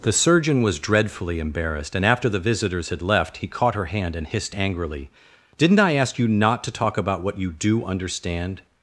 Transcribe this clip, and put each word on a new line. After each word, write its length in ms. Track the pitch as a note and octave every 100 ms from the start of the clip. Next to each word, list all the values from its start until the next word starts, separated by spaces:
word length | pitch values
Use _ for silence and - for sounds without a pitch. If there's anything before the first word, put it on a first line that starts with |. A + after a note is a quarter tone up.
The 80 | A2+
surgeon 520 | - E3 E3+ D#3 C3+
was 160 | A2+ E2
dreadfully 600 | - G#2+ G#2 - F2 E2+
embarrassed, 540 | D#2 D#2+ E2 D2+ D2
and 100 | F#2+
after 240 | G2 B2 B2
the 120 | F#2+
visitors 500 | G2 G#2+ G2+ F2+ D#2+
had 140 | D#2+
left, 340 | F2+ G#2 D#2+ -
he 100 | G2
caught 280 | - B2
her 100 | G#2
hand 300 | D#2+ G#2 F2+
and 100 | E2
hissed 300 | D#2 A2 -
angrily: 580 | G2+ G2 F2 E2 D2 C2+ _ _ _ _ -
"Didn't 240 | D#3+ G#3
I 140 | G3
ask 220 | C#3+ B2+ -
you 120 | A#2+
not 340 | G#2 G#2+ A#2
to 80 | -
talk 260 | - A2 G#2+
about 240 | F#2+ F#2
what 160 | F#2+ G2
you 140 | F#2
do 320 | D#2+ G#2 A2+
understand? 760 | F#2 F#2 F2+ - F#2 E2+ F2+ F#2 _ _